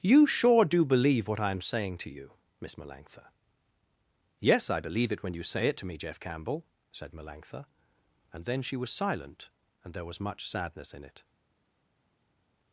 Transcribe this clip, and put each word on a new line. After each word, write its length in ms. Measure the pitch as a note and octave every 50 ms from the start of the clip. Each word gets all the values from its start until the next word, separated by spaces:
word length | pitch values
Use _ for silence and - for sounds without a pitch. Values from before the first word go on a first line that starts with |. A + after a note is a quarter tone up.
| -
You 220 | F3+ B3 D4+ D4+
sure 400 | C#4 - - - B3 A#3 A3+ G#3+
do 180 | D3+ F3 F3 D#3+
believe 440 | C3 C3+ B2+ B2 C#3+ C#3 A#2+ G2+
what 120 | - G#2+ G#2
I 120 | G#2+ G2
am 100 | F#2+ F#2
saying 360 | - - - A2+ G#2 F#2+ F2+ E2
to 100 | - D#2+
you 220 | C#2 C#2 C#2 C2+ - _ _ _ _ _
Miss 140 | - - -
Melanctha." 540 | - D2+ C#2+ C2+ C#2 - - - - - - _ _ _ _ _ _ _ _ _ _ _ _ _ _ _ _ _ _ _ _ _ _
"Yes 280 | G2+ B2 F#3+ B3 -
I 120 | - G2 E2
believe 320 | E2 D#2+ E2+ A2+ A#2+ A2
it 100 | A2 -
when 140 | - F#2+ F2
you 80 | E2+ E2+
say 240 | - - F#2+ G#2+
it 100 | C#3 C#3
to 80 | - G2
me, 100 | F2+ E2+
Jeff 240 | D#2 - D#2+ D#2+ -
Campbell," 460 | - F2+ E2 D#2 D#2 A2 C3+ E3 - _ _ _ _ _
said 200 | - - D#2 D2
Melanctha, 540 | E2 D#2+ D2+ D#2 D2 D2+ - - - C3 C#3+ _ _ _ _ _ _ _ _ _ _ _ _ _ -
and 120 | E2+ E2+
then 180 | A#2 B2 C3+ C3
she 120 | - C#3
was 140 | B2+ B2 -
silent 600 | - - G3 G3+ D3 F2 C#2+ C#2 - - - - _ _ _ _ _ _ _
and 100 | F2+ E2
there 120 | F#2 E2+
was 140 | E2+ E2+ -
much 280 | G2+ G2+ - - -
sadness 480 | - - G2+ F2 E2 _ D#2+ C#2+ - -
in 80 | D2 C#2+
it. 180 | C2+ _ - _ _ _ _ _ _ _ _ _ _ _ _ _ _ _ _ _ _ _ _ _ _ _ _ _ _ _ _ _ _